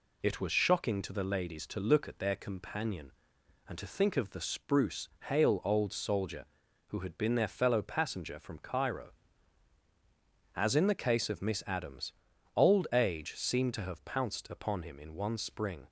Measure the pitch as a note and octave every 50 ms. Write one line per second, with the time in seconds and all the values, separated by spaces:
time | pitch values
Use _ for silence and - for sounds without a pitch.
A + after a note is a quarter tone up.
0 | _ _ _ _ - G2+ - - F#2+ E2 - - - - F3+ F3 - B2+ G#2 G2
1 | F#2+ - F#2 G2+ F#2+ F#2+ G2 F#2+ F2+ E2+ D#2+ D#2 - - - G#2 G2 A2 D3 D3+
2 | - - - _ F#2 G2 G2 - - A2 G2 F2+ - - - G#2 A2+ A2+ G2+ E2
3 | C#2+ C2 - _ _ _ _ _ _ _ _ _ _ - F2 - G2+ F#2+ - -
4 | G3+ G#3 - - G#2+ - - - - - - - _ - C#3+ C#3+ B2 F#2 - -
5 | - - - _ - - C3+ D3+ D#3 C3 G#2+ F2+ - G2 G#2+ G#2+ G#2 G2+ - -
6 | - - G#2 G2+ F#2+ E2 E2 D2 A#1+ _ _ _ _ _ _ _ _ _ - G2+
7 | F#2 F2+ D#2 - A2 A2+ A#2+ A#2+ A2 G2+ - - C3 B2+ A#2+ A2 F#2+ - - D#3+
8 | D#3+ - - F#2+ D#2+ D2 D2 D2 - - E2+ D2+ - - - C3 C3+ B2+ F#2 D2+
9 | - - - _ _ _ _ _ _ _ _ _ _ _ _ _ _ _ _ _
10 | _ _ _ _ _ _ _ _ _ _ _ F#2+ G2 A2 A2 D3 F3+ G#3 G3+ -
11 | - B2+ A#2 A#2 - - G#2 - G2 G#2+ G#2+ - - G2+ F#2+ F2+ E2 D2 C2+ C#2+
12 | - - _ _ _ _ _ _ _ _ _ G#2 C3+ F3 G#3 G3 E3 - - B2
13 | A#2+ G2 E2+ D#2+ D#2 - - - - - - B2 C3 B2+ A#2 - F#2+ F#2 F2 -
14 | _ - - C3+ C3 G#2 - - - - C3 _ - - G#2 F#2 D#2+ D#2+ C#2+ C#2
15 | D2 D#2 D#2+ E2 G2+ G#2+ A#2 G#2+ - - _ - G#2+ G2+ F2 D2 C2 -